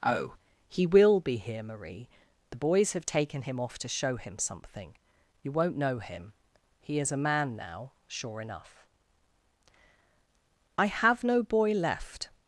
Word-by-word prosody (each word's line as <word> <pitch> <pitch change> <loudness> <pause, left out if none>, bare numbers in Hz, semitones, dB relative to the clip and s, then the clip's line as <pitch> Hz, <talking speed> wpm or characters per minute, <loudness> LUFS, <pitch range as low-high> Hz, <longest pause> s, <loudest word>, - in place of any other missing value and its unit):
"Oh, - - 0 0.3
he 180 -1 0
will 200 +3 +8
be 130 -8 -3
here, 110 +1 -9
Marie. 110 +3 -13 0.4
The 125 - -13
boys 185 +9 +3
have 180 -3 -6
taken 150 -3 -1
him 130 0 -7
off 125 -1 -6
to 125 - -7
show 130 +1 -1
him 105 - -14
something. - - -6 0.5
You 140 - -6
won't 165 +1 0
know 135 -3 -1
him. 105 -1 -13 0.5
He 150 0 -4
is 140 -2 0
a 140 - -3
man 150 -3 0
now, 120 +4 -12 0.2
sure 110 -3 -8
enough. 110 - -14 1.9
I 190 - +4
have 230 +4 +3
no 245 0 +3
boy 220 -1 +2
left. 170 -7 -3
145 Hz, 155 wpm, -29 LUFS, 120-185 Hz, 1.9 s, will